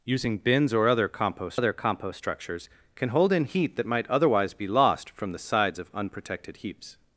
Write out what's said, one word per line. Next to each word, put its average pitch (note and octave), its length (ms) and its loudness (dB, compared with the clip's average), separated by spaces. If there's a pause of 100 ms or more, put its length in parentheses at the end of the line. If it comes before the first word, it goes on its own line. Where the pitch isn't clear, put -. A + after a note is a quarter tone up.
Using A#2+ 340 -2
bins C3 340 4
or A2+ 160 4
other A2+ 180 2
compost F#2 480 -4
other A#2 160 0
compost G2+ 460 -4
structures - 520 -8 (260)
can B2+ 140 -4
hold F3 240 4
in D#3+ 140 0
heat F3 280 0
that A2 120 -4
might A#2 200 -2
otherwise A#2 480 2
be G2+ 140 -6
lost A2+ 420 2
from F#2+ 220 -8
the E2 60 -8
sides G2+ 400 0
of F2 140 -12
unprotected G2 680 -8
heaps. - 400 -12 (180)